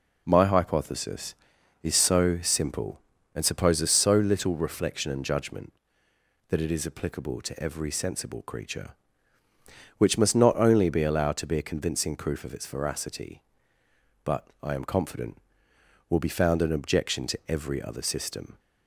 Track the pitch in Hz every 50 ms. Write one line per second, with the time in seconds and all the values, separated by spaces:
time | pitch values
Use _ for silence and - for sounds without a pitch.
0 | _ _ _ _ _ 85 87 87 95 101 101 92 85 - - 76 73 - - -
1 | - - - - - - - _ _ _ _ _ _ _ _ _ - 80 - -
2 | - - 92 90 90 87 87 85 85 - - - 78 67 - - 57 50 50 -
3 | _ _ _ _ _ _ _ 78 80 - - - 92 87 85 78 82 80 - -
4 | - 101 104 104 104 101 101 92 - 95 87 76 80 76 - - 87 78 - -
5 | - 76 67 67 67 - 73 73 - - 55 50 50 - _ _ _ _ _ _
6 | _ _ _ _ _ _ _ _ _ _ - 80 80 78 85 78 76 85 - -
7 | - 87 - - 69 73 62 58 - - - - - 80 76 78 78 76 73 -
8 | - 92 80 - - - 62 57 - - - 57 50 - - - 50 - - _
9 | _ _ _ _ _ _ _ _ _ _ _ _ _ - - - - - _ _
10 | 107 95 - 110 110 98 - 117 120 120 - - 113 113 113 107 95 85 76 82
11 | 78 76 78 78 73 73 73 - - 76 82 76 71 - 82 76 69 85 78 -
12 | - 80 76 - - 76 71 - - 65 65 - - - - 71 71 73 69 -
13 | - - - - - 50 50 - _ _ _ _ _ _ _ _ _ _ _ _
14 | _ _ _ _ _ - 73 - _ - _ _ - 73 71 67 65 - - 95
15 | 80 - - - 60 57 - - _ _ _ _ _ _ _ _ _ _ _ _
16 | _ _ 85 82 71 78 - - 90 85 85 82 85 80 80 73 67 - - 87
17 | - - - - 64 62 - - _ - 80 76 73 71 69 65 - 52 - 60
18 | - - - 71 - - - - 50 - - _ _ _ _ _ _